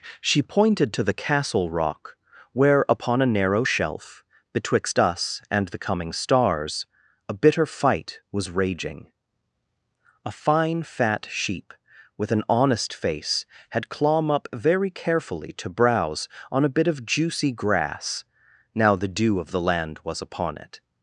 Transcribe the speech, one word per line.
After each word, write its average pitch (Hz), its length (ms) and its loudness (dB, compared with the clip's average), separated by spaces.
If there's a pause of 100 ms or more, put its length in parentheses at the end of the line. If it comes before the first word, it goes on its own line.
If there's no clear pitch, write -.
(180)
She - 220 0
pointed 196 520 2
to 123 100 -2
the 98 100 2
castle 117 560 0
rock, 80 460 -2 (380)
where 143 360 4
upon 127 320 2
a 127 120 4
narrow 98 300 2
shelf, - 600 -4 (300)
betwixt - 460 0
us 90 420 0 (100)
and 101 180 0
the - 100 -10
coming 87 340 -4
stars, 90 720 0 (420)
a - 60 -8
bitter 151 320 4
fight - 560 -2 (100)
was 95 200 -4
raging. 85 560 -2 (1160)
A 113 60 -6
fine 160 520 -2
fat 110 460 -2
sheep, - 440 -8 (440)
with 104 140 -4
an 107 180 2
honest 120 440 2
face, - 520 -4 (260)
had 113 180 -4
clomb 156 420 0
up 143 200 -2
very 170 380 0
carefully 156 640 -4
to - 160 -10
browse 92 580 2 (240)
on 135 140 2
a 135 100 -2
bit 160 120 2
of 139 180 -4
juicy 147 460 -2
grass, 90 760 -2 (500)
now 110 200 6
the 95 120 -4
dew 98 320 0
of 82 120 -8
the 92 100 0
land 82 420 -2
was 82 180 -6
upon 87 360 -6
it. - 240 -18 (220)